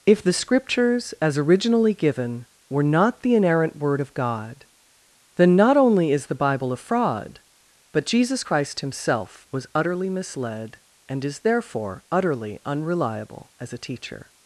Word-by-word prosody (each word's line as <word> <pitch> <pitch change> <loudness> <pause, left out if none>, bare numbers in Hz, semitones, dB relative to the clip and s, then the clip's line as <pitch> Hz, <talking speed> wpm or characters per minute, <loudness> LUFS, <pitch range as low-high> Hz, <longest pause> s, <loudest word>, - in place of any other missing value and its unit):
If 210 +1 +6
the 180 - +3
Scriptures 245 +1 +1
as 155 -2 +1
originally 215 +8 +4
given 125 -8 -3 0.2
were 140 +2 0
not 165 +11 +3
the 250 -2 +3
inerrant 165 -6 +2
Word 145 -1 -1
of 140 -1 -6
God, 120 0 -6 0.7
then 180 0 +7
not 230 +8 +7
only 205 - +5
is 145 -2 -1
the - - -4
Bible 135 -2 -1
a 125 - -4
fraud, 235 - -3 0.5
but - - -1
Jesus 250 +2 +1
Christ 150 -9 -2
Himself 135 -3 -4
was 135 -1 -7
utterly 180 +4 -1
misled 120 -12 -8 0.3
and 135 +1 -6
is 145 0 -6
therefore 220 - -3
utterly 145 - -2
unreliable 145 -7 -5
as 120 0 -13
a 120 - -10
teacher. 125 -2 -12
155 Hz, 150 wpm, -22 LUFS, 130-200 Hz, 0.7 s, then